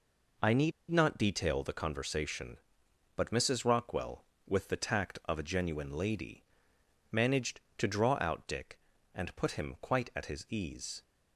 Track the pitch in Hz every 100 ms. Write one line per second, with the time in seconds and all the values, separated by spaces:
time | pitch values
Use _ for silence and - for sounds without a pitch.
0 | _ _ _ _ 107 120 160 - - 170
1 | 156 - 107 - 87 69 71 - 80 69
2 | 67 78 76 - 65 58 _ _ _ _
3 | _ - 92 117 - 123 120 120 - 71
4 | 60 - _ _ - 95 - 90 - 110
5 | 92 - - 78 76 92 87 76 71 71
6 | 101 101 60 - _ _ _ _ _ _
7 | _ 107 123 139 117 - _ - 104 98
8 | 117 139 82 76 - 71 - - _ _
9 | _ - - - 143 - 73 - - 131
10 | - - - 73 - 113 82 64 - -
11 | _ _ _